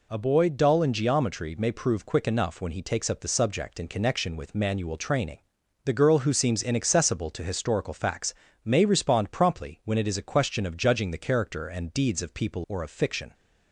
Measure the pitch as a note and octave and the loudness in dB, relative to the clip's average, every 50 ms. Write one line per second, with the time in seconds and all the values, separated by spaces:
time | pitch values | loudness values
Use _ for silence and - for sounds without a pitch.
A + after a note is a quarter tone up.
0 | _ _ A2 A2 G#2 C3 C#3 D#3+ F3 F3+ C#3+ A#2 D3 C#3+ D3+ E3+ E3 C#3 A#2 G#2+ | _ _ -8 -4 0 2 4 4 4 4 2 4 4 6 6 6 4 2 2 2
1 | G#2+ A#2 C3+ D3+ C3+ F#2+ - - E2+ D#2 E2 F#2 A2 A#2+ - - - B2+ A2+ G2 | 2 2 2 2 2 0 -2 -4 -8 -8 -4 -2 -2 -2 -2 0 0 0 0 0
2 | - - - D3 - B2 A2 A#2 G2+ E2+ - - F#2+ E2+ D#2+ F#2+ E2+ - - - | -2 0 -2 0 0 2 0 0 0 -2 -4 -6 -6 -6 -6 -6 -6 -4 -4 -2
3 | - - G2 - - - - - A#2+ A2 F#2+ - C#2 - _ - F2 D#2+ - F#2+ | -2 -4 -4 -4 -4 -4 0 0 0 0 0 -6 -10 -8 _ -10 -10 -6 -4 0
4 | G#2 B2 C3+ - - F2+ E2 D#2+ D2 - - G#2 G#2 G2 G2 G2 F2+ D#2+ D#2+ D#2 | 0 0 0 -2 -4 -4 -6 -8 -10 -6 -2 -2 0 0 -2 -2 -4 -6 -6 -8
5 | - - D3 C3 G2+ D#2 C#2+ _ _ _ _ _ _ _ _ _ _ C#3 A#2+ A2 | -4 -2 -2 -2 -2 -4 -8 _ _ _ _ _ _ _ _ _ _ -2 2 4
6 | C#3+ D3+ D#3+ D3+ B2 D3+ C3 - - B2 A2+ G#2 - B2 A#2 A#2 - - - G2+ | 6 6 6 4 4 2 2 2 2 2 2 0 0 -2 -2 0 0 2 2 2
7 | - - - D#2+ E2+ D2+ - - E2+ F2 F2+ - - B2 A2+ G2 - - D#2+ - | 2 2 -2 -2 -6 -8 -8 -8 -8 -6 -6 -4 -2 0 0 0 -2 -6 -8 -4
8 | - G2 - - - - - _ _ _ _ _ _ G#2+ A#2+ D#3 G#3 G#3 G3+ - | -4 -4 -4 -4 -8 -10 -10 _ _ _ _ _ _ 2 4 4 6 4 4 2
9 | - - B2 A2+ G2+ - - - F3+ F3+ - - D#2 C#2+ D#2 _ _ A2 A2 A2+ | 4 4 2 2 2 0 0 2 2 2 2 -2 -10 -12 -12 _ _ -2 0 0
10 | G#2+ G#2 F#2+ G2 - - - D3 C3+ - - A#2+ G2+ F2+ E2 E2+ - B2 B2 A2+ | 0 0 -4 -4 -8 0 0 0 2 2 -2 -4 -4 -4 -4 0 2 2 2 2
11 | G#2+ F2+ E2 - - - C3 A#2+ G2+ _ - D#2 D#2 E2 F2 F2+ F2 D#2+ _ C#3 | 0 -4 -4 -6 -2 0 0 0 0 _ -6 -8 -8 -6 -6 -6 -6 -2 _ 0
12 | C#3 B2 F#2 - F2 D#2+ _ - A#2 G#2 - F#2 E2 _ G#2 F2+ D#2+ D2+ - - | 0 0 0 -2 -6 -8 _ -4 -4 -4 -2 -6 -6 _ -4 -6 -6 -8 -2 -2
13 | D3+ - - - C#2 B1+ - _ _ _ _ _ _ _ | -2 -2 -2 -8 -8 -10 -16 _ _ _ _ _ _ _